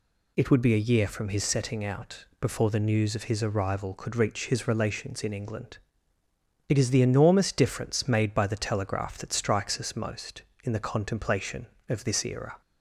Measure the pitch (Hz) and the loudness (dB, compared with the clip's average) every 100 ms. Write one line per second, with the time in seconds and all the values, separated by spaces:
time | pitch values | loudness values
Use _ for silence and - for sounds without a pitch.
0 | _ _ _ - 131 151 120 110 107 117 | _ _ _ -2 4 4 6 2 4 4
1 | 98 - 107 101 - 120 - 110 104 92 | 2 -2 -4 -2 -2 -4 -4 -6 -6 -6
2 | - - - _ 117 - 113 107 107 107 | -10 -18 -20 _ -6 0 2 2 2 2
3 | 107 107 - 107 110 107 95 98 98 92 | 2 -2 -4 -2 0 0 -2 -2 -6 -8
4 | - 117 107 - - 120 - 113 107 - | -6 0 0 0 -4 -2 0 0 0 -2
5 | - 113 110 101 104 107 117 - _ _ | -10 -8 -6 -6 -8 -12 -14 -20 _ _
6 | _ _ _ _ _ _ _ 139 123 131 | _ _ _ _ _ _ _ 2 4 6
7 | 123 131 160 190 185 - 123 - - - | 6 8 8 6 2 2 2 2 -6 -4
8 | - 117 110 107 101 107 - 104 98 - | 0 2 2 0 -2 -2 -2 -4 -2 -4
9 | 110 - - - - 101 - - - 113 | -6 -10 -6 -4 0 -2 -2 -8 -6 -8
10 | 110 120 - - _ _ - 110 - 110 | -8 -10 -14 -16 _ _ -4 -4 -2 -4
11 | 101 110 - 98 - - 123 _ - 104 | -4 -6 -2 -4 -4 -10 -14 _ -8 -6
12 | - - 113 92 - - _ _ | -2 -4 -4 -10 -12 -16 _ _